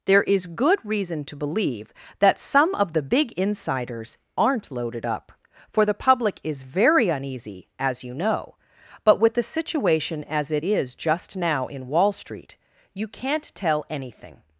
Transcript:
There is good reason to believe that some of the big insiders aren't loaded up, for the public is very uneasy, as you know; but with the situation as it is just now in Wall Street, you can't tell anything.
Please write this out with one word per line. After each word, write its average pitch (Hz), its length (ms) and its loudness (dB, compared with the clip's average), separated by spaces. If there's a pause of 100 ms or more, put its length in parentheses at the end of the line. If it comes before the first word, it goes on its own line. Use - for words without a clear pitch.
There 196 180 6
is 185 240 2
good 247 360 2
reason 185 420 -2
to 147 100 -12
believe 143 580 -2 (260)
that - 200 4
some 320 360 4
of 180 180 0
the 156 80 2
big 233 320 0
insiders 131 840 -4 (200)
aren't 240 340 0
loaded 120 340 -4
up, - 260 -4 (400)
for 214 140 4
the 202 80 0
public 240 500 2
is 147 200 -4
very 208 460 4
uneasy, 131 680 -6
as 135 260 -2
you 123 100 -8
know; 170 420 -2 (480)
but 208 160 6
with 220 160 4
the 233 80 0
situation 175 800 -2
as 151 280 -4
it 151 140 -2
is 160 320 -2
just - 420 -2
now 165 300 0
in 131 220 -10
Wall 175 240 2
Street, - 440 -12 (380)
you 208 140 -6
can't 285 460 -6
tell 156 340 0
anything. 127 540 -10 (180)